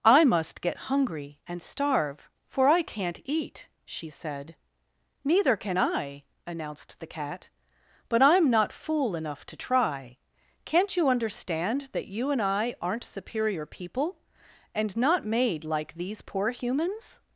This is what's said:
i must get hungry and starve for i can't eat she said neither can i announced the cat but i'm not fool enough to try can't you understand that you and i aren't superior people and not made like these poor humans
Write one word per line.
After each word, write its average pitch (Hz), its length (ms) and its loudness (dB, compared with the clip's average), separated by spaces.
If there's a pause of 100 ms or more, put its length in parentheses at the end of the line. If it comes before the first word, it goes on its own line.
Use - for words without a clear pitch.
i 262 200 8
must 180 380 2
get - 280 -4
hungry 170 580 -2
and 175 140 -6
starve 190 640 -2 (200)
for 262 200 2
i 330 140 6
can't 185 420 -6
eat 285 440 -6 (180)
she - 240 -10
said 147 460 -8 (680)
neither 311 320 4
can 190 220 -2
i 165 460 0 (240)
announced 160 520 -8
the 165 80 -8
cat 156 420 -8 (600)
but 233 140 4
i'm 320 260 6
not 226 240 2
fool 285 420 -2
enough 156 300 -6
to - 100 -14
try 143 600 -2 (480)
can't 370 320 2
you 330 100 4
understand 226 840 -2
that - 160 -4
you 233 240 -2
and 262 100 0
i 202 400 0
aren't 196 220 -2
superior 214 640 -4
people 254 500 -4 (560)
and 214 240 -2
not 277 260 2
made 214 400 0
like 156 300 -4
these 180 300 -6
poor 196 260 -2
humans 285 720 -4 (140)